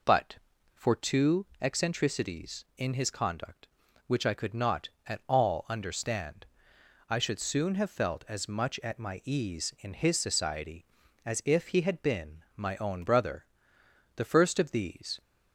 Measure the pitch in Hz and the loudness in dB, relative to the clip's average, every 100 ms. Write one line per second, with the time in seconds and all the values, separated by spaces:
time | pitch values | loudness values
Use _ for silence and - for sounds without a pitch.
0 | - 95 - - _ _ _ _ - 113 | 6 4 4 -20 _ _ _ _ 2 2
1 | - 135 143 180 202 - 135 - 170 - | 2 4 4 2 -2 -4 -2 0 -2 0
2 | 143 - 98 82 - - - - 127 127 | 0 0 -4 -6 -10 -14 -14 -6 -4 -2
3 | 127 - 110 113 - - - _ _ _ | -4 -2 -2 -2 -10 -16 -20 _ _ _
4 | - 120 - 104 107 113 120 78 - _ | -2 2 2 0 -4 0 0 0 -6 _
5 | - 110 - 131 110 82 - 113 95 - | -10 -8 2 4 4 0 -4 -6 -4 -4
6 | - 110 78 - - _ _ - - _ | -4 -4 -6 -12 -20 _ _ -20 -20 _
7 | _ 113 - 101 - 139 170 190 208 - | _ -2 -2 -2 -2 0 0 0 -2 0
8 | 98 80 - 104 - 104 127 - 117 110 | -2 -2 -8 -8 -4 -2 -2 -2 -8 -6
9 | 107 92 - 143 107 82 - - 104 82 | -8 -8 -4 -2 -2 -4 -8 -8 -12 0
10 | 160 - 101 - 82 76 76 82 _ _ | 0 2 0 0 0 -4 -6 -12 _ _
11 | _ _ 117 113 - 165 - 185 170 175 | _ _ -4 -2 2 2 4 2 2 0
12 | 151 95 78 78 _ - 98 98 107 92 | 0 -2 -6 -16 _ -6 -6 -2 -4 -2
13 | 87 123 95 69 _ _ _ _ _ _ | 4 4 4 -8 _ _ _ _ _ _
14 | _ - 117 156 175 - 165 117 90 - | _ -8 4 6 6 4 0 0 -4 -8
15 | - - _ _ _ | -10 -10 _ _ _